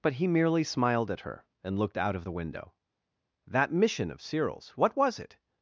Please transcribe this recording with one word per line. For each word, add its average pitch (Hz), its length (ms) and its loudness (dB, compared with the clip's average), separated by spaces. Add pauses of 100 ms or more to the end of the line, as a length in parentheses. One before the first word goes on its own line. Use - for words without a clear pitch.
But 151 120 2
he 147 140 0
merely 165 360 4
smiled 120 480 0
at 90 100 -4
her - 240 -12 (180)
and 98 140 -2
looked 104 200 0
out 95 180 0
of 87 100 -8
the 92 80 -8
window. 85 420 -8 (720)
That 131 260 0
mission 165 400 0
of 65 100 -14
Cyril's! - 500 -4
What 202 240 2
was 269 240 0
it? - 180 -16 (240)